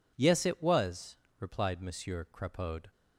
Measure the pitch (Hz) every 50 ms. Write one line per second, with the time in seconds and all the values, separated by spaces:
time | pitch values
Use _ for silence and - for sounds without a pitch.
0 | _ _ _ - 123 160 180 - - 185 - _ 156 165 175 147 101 90 87 -
1 | - - - _ _ _ _ _ 98 92 - - 104 95 90 87 92 92 87 -
2 | - 101 90 85 80 _ - - - 87 - - 92 82 82 82 - - _ _
3 | _ _ _